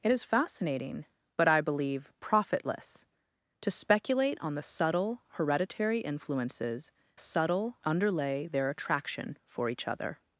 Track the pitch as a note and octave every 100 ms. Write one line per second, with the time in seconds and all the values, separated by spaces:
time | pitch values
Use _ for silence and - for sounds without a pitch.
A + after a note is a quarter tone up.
0 | G#3+ B3 - A#3 E4+ - E3 C3 C3+ D3+
1 | - _ _ - E3 D#3 D#3 C#3+ C#3 C3+
2 | - _ - G#3+ G#3 - - - - -
3 | _ _ _ _ _ _ - - - G#3+
4 | - C4 C4+ - D#3 D3 - - D#3+ F3
5 | G#3 A#3+ _ - D3 D3 F#3 - G#3+ A#3
6 | - D3 - C3+ B2 - A#2+ A#2 - _
7 | _ - - E3+ D#3+ F3+ A3+ - D#3 E3
8 | G#3 F3 C#3 C#3 E3 D3 C3+ C#3+ - D3
9 | - - - D3 _ - A#2+ B2 - G#2+
10 | G#2 - _